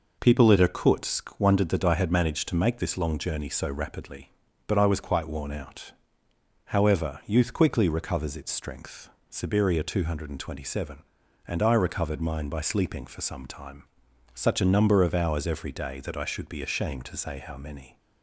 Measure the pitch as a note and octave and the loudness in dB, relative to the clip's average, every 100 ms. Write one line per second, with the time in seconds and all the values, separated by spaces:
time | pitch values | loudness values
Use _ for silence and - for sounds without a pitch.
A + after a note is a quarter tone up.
0 | _ _ B2 A#2+ A2+ F#2+ F2+ - C3+ - | _ _ 4 8 8 8 6 4 2 2
1 | - - - - G2 G2 F2+ F2 F2+ E2 | -2 -8 -10 0 4 4 2 2 2 2
2 | F2 F2 E2 D2+ - E2+ G#2 A#2+ E2+ - | 2 2 2 -2 -2 0 0 0 -6 -2
3 | E2 D#2 F2+ D#2 D2 - D2 C#2+ D2 - | -2 -2 -2 -4 -6 -4 -4 -4 -6 -8
4 | D2 C#2 - _ _ _ - G2+ G2+ F#2+ | -12 -16 -18 _ _ _ -2 2 4 2
5 | - F2 D#2+ D2+ D2 D2 C2 - - _ | 0 -2 -2 -6 -6 -8 -10 -16 -20 _
6 | _ _ _ _ _ _ - G#2 G#2 F#2 | _ _ _ _ _ _ -2 2 4 4
7 | D#2 C#2 - A2 A#2+ - D#3 - F#2 D#2+ | 0 -6 2 2 2 2 2 4 2 2
8 | - F2 D2+ D2+ - - - B1+ - - | -2 -2 -2 -6 -10 -10 -10 -12 -16 -18
9 | - _ _ - E2 G#2 G2 E2 D#2 G#2 | -20 _ _ -8 -2 2 4 2 0 0
10 | E2 D2 C#2+ C#2 - C#2+ C#2 G#2 D#2 C#2 | 0 -2 -6 -8 -8 -10 -6 -6 -6 -10
11 | _ _ _ _ - F2 A2 A#2 F2+ - | _ _ _ _ -8 0 2 2 2 0
12 | D#2 D2+ D#2+ D#2+ D2 D#2 - G2+ F#2 D2+ | -4 -2 -2 -2 -4 -4 -2 -2 -2 -4
13 | B1 - - C#2 C2+ - C#2 C#2+ - _ | -10 -10 -10 -10 -14 -14 -14 -16 -20 _
14 | _ _ _ - B2 - F#2 G2 G#2 G2+ | _ _ _ -2 -2 2 4 4 6 4
15 | F2 F2 E2 D2+ D2 D#2+ D2+ C#2 C#2 C2+ | 4 2 0 0 -2 -4 -6 -8 -8 -8
16 | D2+ D2 D2 - D#2 D2+ C#2 - F2+ C2+ | -8 -8 -6 -8 -8 -8 -6 -4 -4 -6
17 | - D#2 - C#2 - C#2 C#2+ C#2+ C2+ _ | -8 -10 -8 -10 -10 -12 -10 -12 -16 _
18 | _ _ | _ _